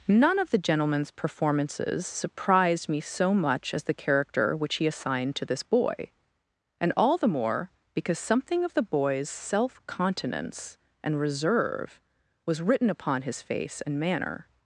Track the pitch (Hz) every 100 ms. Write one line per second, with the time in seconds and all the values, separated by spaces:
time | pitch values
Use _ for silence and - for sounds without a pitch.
0 | - 214 294 392 359 214 170 156 151 151
1 | 147 - 160 - 156 147 143 - - -
2 | 180 - - - - 185 180 170 - 151
3 | - - 185 202 147 127 - 151 - 156
4 | - 139 143 - 110 156 151 - 156 -
5 | 135 127 131 143 - 127 - 247 - -
6 | - _ _ _ _ _ _ _ 170 -
7 | 233 339 254 143 110 117 180 _ _ -
8 | - 170 - 233 - 349 349 - 220 147
9 | 139 135 143 - - 202 254 - - -
10 | 185 190 - 73 76 - - - _ _
11 | 156 151 147 143 160 233 - - - -
12 | _ _ _ _ - 160 175 262 233 165
13 | - 131 135 - - - - - - 143
14 | 165 175 - 80 - _